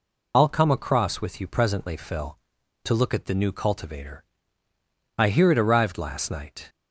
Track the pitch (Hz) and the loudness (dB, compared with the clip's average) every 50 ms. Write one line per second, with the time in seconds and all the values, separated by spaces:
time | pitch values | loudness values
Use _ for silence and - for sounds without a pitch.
0 | _ _ _ _ _ _ - 127 147 151 - - 160 156 135 - - - 147 120 | _ _ _ _ _ _ 4 4 4 4 4 2 2 2 2 0 0 0 0 0
1 | 104 - - - - 95 - - 98 - - - 120 110 101 98 - 87 80 - | 0 0 -4 -6 -6 -8 -6 -8 -10 -4 0 0 0 0 0 -4 -4 -6 -8 -8
2 | - - 92 78 73 71 - _ _ _ _ _ _ _ _ _ _ - 120 113 | -8 -6 -6 -6 -6 -8 -12 _ _ _ _ _ _ _ _ _ _ -2 0 0
3 | 123 - - 104 - - 95 95 101 101 95 - - 107 101 - - 80 78 71 | 0 0 -2 -6 -4 -2 -2 0 0 0 -2 -2 -2 -2 -2 -2 -6 -12 -10 -12
4 | 69 71 71 - _ _ _ _ _ _ _ _ _ _ _ _ _ _ _ _ | -10 -12 -14 -16 _ _ _ _ _ _ _ _ _ _ _ _ _ _ _ _
5 | _ _ _ - 110 104 98 143 185 180 156 123 107 107 117 117 113 101 90 - | _ _ _ 0 2 2 4 4 6 6 6 4 4 4 4 4 4 0 -2 -6
6 | 80 73 73 76 - - - 76 73 73 _ - - - _ _ _ _ | -6 -6 -6 -6 -6 -6 -6 -8 -8 -12 _ -18 -20 -20 _ _ _ _